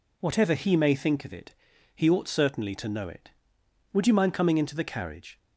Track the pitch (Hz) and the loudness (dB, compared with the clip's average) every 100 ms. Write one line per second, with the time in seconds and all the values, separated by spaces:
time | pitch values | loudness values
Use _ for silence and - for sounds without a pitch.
0 | _ _ 170 214 190 147 196 170 151 139 | _ _ -2 0 2 2 2 4 4 2
1 | 156 143 104 90 - _ _ _ _ - | 0 -2 -4 -14 -16 _ _ _ _ 0
2 | 160 185 - - 139 139 101 98 110 104 | 2 2 0 0 0 0 -6 -6 -6 -6
3 | 92 - - _ _ _ _ _ _ 196 | -8 -12 -20 _ _ _ _ _ _ 0
4 | 220 208 190 185 175 160 147 147 165 120 | 4 4 2 2 2 2 0 -4 -6 -6
5 | 87 78 - - _ | -8 -10 -18 -20 _